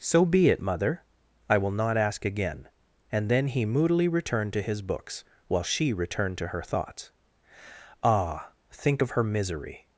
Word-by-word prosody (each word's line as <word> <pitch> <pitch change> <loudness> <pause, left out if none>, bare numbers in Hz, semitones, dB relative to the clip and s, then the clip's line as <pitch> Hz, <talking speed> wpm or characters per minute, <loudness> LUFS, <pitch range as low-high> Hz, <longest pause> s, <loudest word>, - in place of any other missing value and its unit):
"So 170 +2 +6
be 185 +1 +6
it, - - +3
mother; 95 -3 -2 0.4
I 105 - +5
will 100 0 -1
not 110 +3 0
ask 105 -1 0
again," 100 -2 -3 0.4
and 105 0 -1
then 130 +3 +3
he 125 -3 -1
moodily 165 +9 +3
returned 120 -12 -1
to 105 - -1
his 105 -1 -3
books, 95 - -6 0.2
while 90 - +1
she 125 - +1
returned 95 0 -3
to - - -4
her - - -6
thoughts. - - -6 0.9
Ah, - - +1 0.2
think 140 -2 +1
of 130 - +1
her 120 - +1
misery! 100 -8 -4
110 Hz, 170 wpm, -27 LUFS, 100-135 Hz, 0.9 s, So